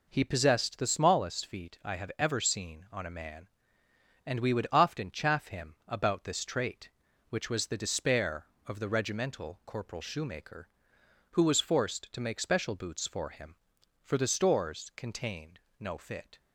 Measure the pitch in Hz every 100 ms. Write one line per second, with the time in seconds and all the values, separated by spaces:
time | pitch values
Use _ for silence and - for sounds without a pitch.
0 | _ - 131 131 135 120 - - 127 -
1 | 156 180 87 - - 98 85 - 104 90
2 | 87 - 151 131 - 107 87 80 92 101
3 | 87 85 80 78 90 _ _ _ _ _
4 | _ _ - 123 127 120 - 143 170 -
5 | 95 - 151 151 - 87 80 - - 107
6 | 104 98 - 92 - 127 120 - - _
7 | _ _ _ 113 - 117 - 110 104 -
8 | 139 123 92 78 _ _ - 107 104 110
9 | 107 104 131 - 78 - - 113 - 85
10 | - 147 151 78 - 82 - _ _ _
11 | _ _ _ - 165 143 - 160 104 -
12 | - - 117 110 - 180 - 101 90 78
13 | - 98 76 - 78 - _ _ _ _
14 | - 139 127 - 190 131 80 - - -
15 | 120 - 117 87 78 92 _ _ 104 80
16 | - 98 - - _